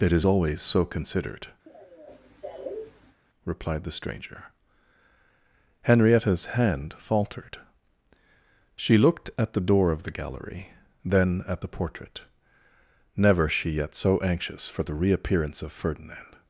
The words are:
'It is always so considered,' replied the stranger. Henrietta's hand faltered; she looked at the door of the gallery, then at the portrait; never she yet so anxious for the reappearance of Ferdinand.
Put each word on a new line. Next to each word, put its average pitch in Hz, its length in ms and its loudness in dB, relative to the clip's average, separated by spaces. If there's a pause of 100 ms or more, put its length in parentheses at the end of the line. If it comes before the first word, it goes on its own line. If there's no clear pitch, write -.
'It 92 100 2
is 82 140 4
always 90 380 2
so 87 240 2
considered,' - 640 -6 (2000)
replied 80 400 -6
the 80 80 -8
stranger. - 540 -12 (1400)
Henrietta's 113 640 4
hand 85 480 -2
faltered; - 640 -6 (1160)
she - 240 4
looked 156 400 4
at 117 140 -2
the 101 80 0
door 92 320 4
of 78 100 -4
the 80 80 -10
gallery, - 600 -12 (340)
then 92 420 2
at - 180 -6
the 95 60 -8
portrait; - 540 -8 (920)
never 92 340 4
she - 220 -2
yet 76 240 -4
so 95 240 2
anxious - 500 -4
for - 140 -6
the 76 100 -6
reappearance 85 680 0
of 78 80 -10
Ferdinand. - 640 -8 (140)